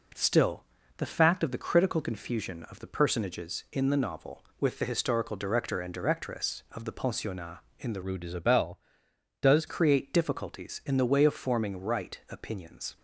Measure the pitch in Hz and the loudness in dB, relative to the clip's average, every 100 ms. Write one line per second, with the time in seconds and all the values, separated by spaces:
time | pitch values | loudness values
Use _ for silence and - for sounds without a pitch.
0 | _ - - 165 107 82 _ _ _ - | _ -4 2 4 4 0 _ _ _ -8
1 | - - 160 185 143 120 - 170 185 165 | -6 4 4 4 -2 -2 4 4 4 0
2 | 139 110 - 117 - 85 87 95 - - | -2 -6 -4 -4 -4 -10 -12 -14 -14 0
3 | 147 123 98 - 85 - - 139 135 143 | 2 2 -4 -6 -8 -10 -8 -2 0 0
4 | 104 80 - - _ _ 135 - 120 120 | -2 -6 -12 -16 _ _ -2 -2 -4 -2
5 | - 117 113 98 101 113 - 92 90 90 | 0 0 0 -4 0 0 0 -4 -4 -2
6 | 107 156 - - - - _ - 113 - | -2 -2 -4 -6 -6 -8 _ -8 -8 -4
7 | 127 - 104 92 85 85 _ _ 123 98 | -4 -2 -6 -6 -8 -12 _ _ -6 -4
8 | 95 92 85 87 98 123 85 90 _ _ | -4 -4 -4 -2 2 2 2 -8 _ _
9 | _ _ _ _ 135 151 - - 160 139 | _ _ _ _ 4 4 2 2 4 4
10 | - 170 156 - 98 - 87 - - 135 | 4 0 0 -4 -6 -8 -12 -10 0 2
11 | 123 139 147 - - 120 107 95 95 113 | 4 6 4 4 0 0 0 -4 -2 -2
12 | 92 - - - - 104 82 - - - | -4 -12 -14 -14 -8 -8 -8 -12 -12 -12